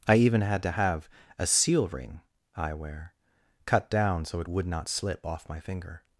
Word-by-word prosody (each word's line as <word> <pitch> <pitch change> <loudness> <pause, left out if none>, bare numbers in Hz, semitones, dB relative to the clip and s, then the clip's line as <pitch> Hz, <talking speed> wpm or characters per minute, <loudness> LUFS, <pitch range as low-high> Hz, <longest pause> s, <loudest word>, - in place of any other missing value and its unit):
I 110 - +9
even 115 -1 +6
had 100 -1 -1
to 90 - -1
have 85 -4 -1 0.3
a - - -2
seal - - +6
ring 65 -1 -12 0.3
I 80 -1 -4
wear 80 +3 -12 0.5
cut - - +2
down 100 -6 +1
so 85 - -6
it 85 +1 -7
would 90 +1 -3
not 80 -2 -5
slip - - -3
off 80 +1 -8
my 75 +2 -9
finger. 90 0 -10
85 Hz, 195 wpm, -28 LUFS, 80-95 Hz, 0.5 s, I